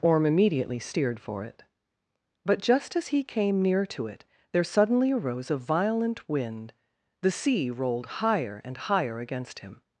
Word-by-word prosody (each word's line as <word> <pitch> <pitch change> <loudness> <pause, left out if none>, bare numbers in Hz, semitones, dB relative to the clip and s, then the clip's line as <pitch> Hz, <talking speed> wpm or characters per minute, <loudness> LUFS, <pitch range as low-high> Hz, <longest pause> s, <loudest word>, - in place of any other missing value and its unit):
Orm 160 -2 +5
immediately 150 - +3
steered 120 -1 -2
for 105 -3 -7
it, 115 - -14 0.8
but 200 +1 +3
just 245 - +2
as 345 0 -1
he 285 -1 +1
came 200 -6 +1
near 190 +1 +3
to 115 - -6
it 105 - -14 0.3
there 175 0 +3
suddenly 235 +9 +4
arose 125 - -2
a 155 - +1
violent 215 - 0
wind, 115 -6 -4 0.5
the 190 0 +4
sea 205 - 0
rolled 125 -1 -2
higher 190 - -1
and 130 +1 -9
higher 130 - 0
against 125 +1 -7
him. - - -16
165 Hz, 160 wpm, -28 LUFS, -, 0.8 s, Orm